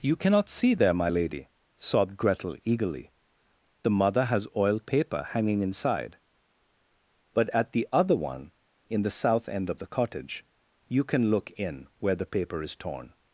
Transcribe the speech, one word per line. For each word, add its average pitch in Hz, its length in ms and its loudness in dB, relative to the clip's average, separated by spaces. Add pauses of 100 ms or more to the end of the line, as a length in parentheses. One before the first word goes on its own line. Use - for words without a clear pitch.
"You 143 120 2
cannot 202 340 2
see 247 240 4
there, 98 220 6
my 87 160 0
lady," 82 400 -2 (260)
sobbed 101 400 0
Gretel 95 480 0
eagerly. 107 480 -2 (720)
"The 113 60 2
mother 101 360 4
has 113 300 0
oiled 104 300 0
paper 131 460 -2
hanging 107 300 0
inside. 95 540 -4 (1160)
But 110 160 2
at 117 240 -2
the 113 180 0
other 180 240 2
one, 69 360 -8 (380)
in 107 120 0
the 101 80 0
south 117 400 0
end 98 200 -4
of 82 100 -4
the - 60 -10
cottage, - 600 -6 (420)
you 131 160 0
can 120 260 0
look 107 220 -2
in 73 360 -8 (120)
where 95 160 0
the 90 100 -6
paper 87 380 -4
is 76 120 -6
torn." 64 380 -12 (200)